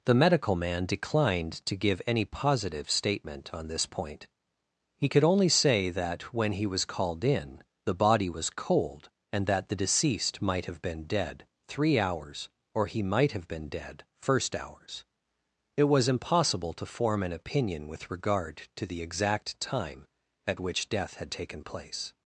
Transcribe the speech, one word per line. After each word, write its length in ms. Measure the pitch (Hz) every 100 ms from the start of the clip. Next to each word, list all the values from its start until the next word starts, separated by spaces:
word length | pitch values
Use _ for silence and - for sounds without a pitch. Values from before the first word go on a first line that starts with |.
The 100 | -
medical 400 | 120 175 170 -
man 320 | 90 87 87 90
declined 760 | 101 - 151 135 90 82 - -
to 80 |
give 260 | 98 101 92 -
any 180 | 117
positive 640 | 101 - 139 131 98 76 -
statement 640 | - 107 101 82 71 71
on 140 | 85 80
this 180 | 80
point; 420 | - - 80 76 - _ _ _ _ _ _
he 120 | _ 139
could 160 | 147
only 240 | 156 196 185
say 440 | - 147 110 92
that 420 | 90 87 87 -
when 200 | 117 107
he 120 | 98
was 200 | 104 92
called 380 | - - 92 82
in, 400 | 120 123 73 - - _
the 80 | -
body 360 | 90 107 110 92
was 200 | 82 80
cold, 600 | - - 175 76 71 - _ _
and 140 | 104
that 240 | 98 95 92
the 60 |
deceased 680 | 95 95 - 156 101 - -
might 240 | 98 92
have 160 | - 80
been 220 | 92 80
dead 400 | 78 107 80 69 - _ -
three 320 | - 156 131
hours, 500 | 95 85 71 71 - _ _
or 140 | 113 98
he 160 | 110
might 300 | 95 104 143
have 140 | 95 85
been 220 | 80 76
dead 340 | 82 - - - _
first 380 | - 131 -
hours. 500 | - - - - - _ _ _ _ _ _ _ -
It 60 |
was 220 | 147 143 120
impossible 680 | 123 - 175 156 95 85
to 120 | -
form 360 | 98 - 117 104
an 100 | 92
opinion 560 | 82 - 143 113 80 76
with 240 | 78 -
regard 520 | 90 104 101 80 80 - -
to 100 | 92
the 160 | 85
exact 580 | 82 85 101 104 - -
time 460 | - 131 80 67 - _ _ _ -
at 120 | 90
which 300 | 90 85 -
death 280 | 104 87 -
had 140 | 85
taken 320 | - 87 82
place. 500 | - 87 - - - _ _